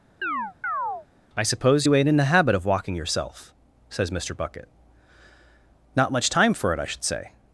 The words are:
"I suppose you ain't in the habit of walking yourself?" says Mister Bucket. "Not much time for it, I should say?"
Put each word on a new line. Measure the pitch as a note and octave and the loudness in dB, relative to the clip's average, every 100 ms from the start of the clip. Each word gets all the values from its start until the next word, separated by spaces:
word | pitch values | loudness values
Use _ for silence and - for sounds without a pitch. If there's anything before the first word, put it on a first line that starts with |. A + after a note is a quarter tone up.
| _ _ C6+ C6+ A5 - F#5 - A5+ F#5 D5+ _ _ - | _ _ -6 -4 -6 -8 -6 -4 -4 -8 -12 _ _ -4
"I | |
suppose | G#2+ - C3 D3 | -4 0 2 4
you | C#3+ | 4
ain't | C#3+ C#3 | 4 4
in | D3+ | 4
the | C#3 | 4
habit | F3+ C#3 F#2+ | 4 4 2
of | F#2 | 2
walking | F#2+ - F2 | -2 -2 -6
yourself?" | D#2 - C#2 - - _ _ _ _ | -4 -4 -6 -12 -20 _ _ _ _
says | - F#2 | -4 -2
Mister | F2+ - | -4 -6
Bucket. | F2+ D2+ - - _ _ _ _ - - - _ _ _ _ _ - | -8 -8 -8 -20 _ _ _ _ -20 -20 -20 _ _ _ _ _ 0
"Not | C3 | 0
much | B2+ - | 0 0
time | E3+ A3+ F#3+ | 2 2 2
for | F#2 | 0
it, | D2+ | 0
I | C#2+ | -4
should | - | -6
say?" | - A1+ G1+ _ _ | -6 -6 -8 _ _